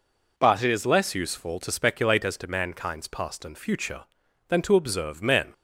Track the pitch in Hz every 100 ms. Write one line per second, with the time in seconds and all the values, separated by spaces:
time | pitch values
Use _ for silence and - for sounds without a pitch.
0 | _ _ _ _ 127 101 120 110 120 180
1 | 190 95 82 - 85 87 - - 120 -
2 | 113 107 101 - 87 92 90 - 87 80
3 | - - 87 - - - - 208 - 71
4 | - _ _ _ _ 175 170 196 139 90
5 | 76 76 110 127 - -